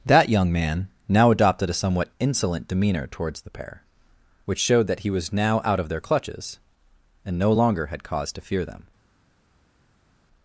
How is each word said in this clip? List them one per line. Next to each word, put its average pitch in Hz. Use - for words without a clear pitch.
That 147
young 95
man 85
now 110
adopted 101
a 87
somewhat 90
insolent 95
demeanor 92
towards 80
the -
pair, -
which 95
showed 117
that 92
he 104
was 92
now 110
out 101
of 82
their 80
clutches -
and 90
no 101
longer 107
had 73
cause 73
to -
fear 92
them. -